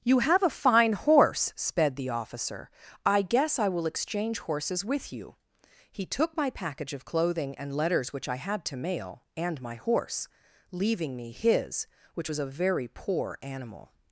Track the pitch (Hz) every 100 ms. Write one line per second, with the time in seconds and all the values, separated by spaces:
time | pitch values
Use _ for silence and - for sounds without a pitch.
0 | 240 254 254 370 359 - 262 226 226 202
1 | - 311 143 - - - - - 151 131
2 | 127 117 113 - - 101 - _ - -
3 | 196 202 190 240 311 - 208 175 165 -
4 | - 208 220 226 - 147 - 180 202 277
5 | - 117 82 - _ _ _ _ _ -
6 | 190 - 330 - 277 - 170 135 143 135
7 | - 165 175 170 139 139 143 143 165 175
8 | 123 135 139 127 175 208 - 131 156 160
9 | 92 - _ - 175 147 123 120 - 226
10 | - - - _ _ _ _ 180 208 208
11 | 151 127 117 117 226 180 80 - - _
12 | _ - 165 147 139 139 185 175 123 -
13 | - 175 107 - 139 135 123 90 50 _
14 | _